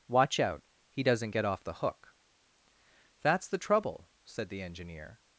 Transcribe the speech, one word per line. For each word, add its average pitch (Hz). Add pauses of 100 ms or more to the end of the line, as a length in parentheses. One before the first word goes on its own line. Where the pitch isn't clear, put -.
Watch 127
out 92 (260)
he 135
doesn't 117
get 104
off 98
the 85
hook." - (1040)
"That's 165
the 190
trouble," 208 (160)
said 104
the 98
engineer. 85 (200)